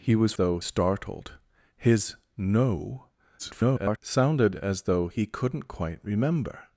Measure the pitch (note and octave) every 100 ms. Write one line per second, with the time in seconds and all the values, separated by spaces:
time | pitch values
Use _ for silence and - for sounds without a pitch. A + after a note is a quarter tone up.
0 | - A2 A2 - F2+ F2 - - F2+ G2
1 | - - - - _ _ _ _ A#2+ A2+
2 | - - _ - F#2+ A2 C3 E2+ F#2 B2+
3 | - _ _ _ - - A#2+ C3 G2+ G#2+
4 | - C#3 C3 D#3 G#2+ F#2 G2 F#2+ - F2+
5 | F2 - G#2 - B2 D#3 - - E2 E2
6 | - G#2 C#3 E3+ A2 - -